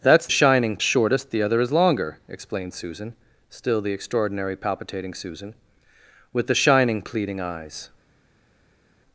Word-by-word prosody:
"That's 165 +1 +6
shining 130 -7 +4
shortest 135 +4 +2
the 110 -2 -1
other 115 +3 +1
is 125 +1 0
longer," 160 - +2
explained 90 -1 -9
Susan, 105 +7 -10 0.4
still 115 -3 -2
the 100 0 -3
extraordinary, 100 -2 -3
palpitating 95 -2 -6
Susan, 100 +5 -11 0.8
with 120 -1 -1
the 130 - +2
shining, 125 -5 +4
pleading 100 -4 -5
eyes. 80 -4 -9
105 Hz, 125 wpm, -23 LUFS, 95-125 Hz, 0.8 s, That's